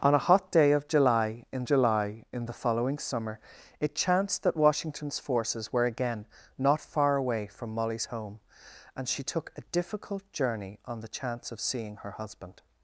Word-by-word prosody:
On 140 +1 +7
a 145 - +2
hot 185 +2 +6
day 150 -4 +7
of 145 0 +2
July 120 -6 +3
in 130 -1 -3
July 110 -5 +2
in 120 -1 -4
the 120 - -9
following 120 +4 +1
summer 110 -6 -4 0.4
it 150 -1 -1
chanced 190 +4 +2
that - - +2
Washington's 150 -1 +2
forces 115 -4 -1
were 120 -1 +3
again 120 -2 -2 0.3
not 140 +3 +4
far 145 -2 +2
away 115 -6 -1
from 110 +2 -9
Molly's 115 0 -1
home, 110 -2 -8 0.6
and 130 - -5
she 140 - 0
took 160 +4 -4
a - - -8
difficult 195 +2 -4
journey 105 -7 -2
on 115 -2 -7
the 110 - -10
chance 120 -2 -6
of 115 - -9
seeing 110 -4 -2
her 100 - -10
husband. 95 -3 -11
120 Hz, 180 wpm, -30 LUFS, 110-145 Hz, 0.6 s, On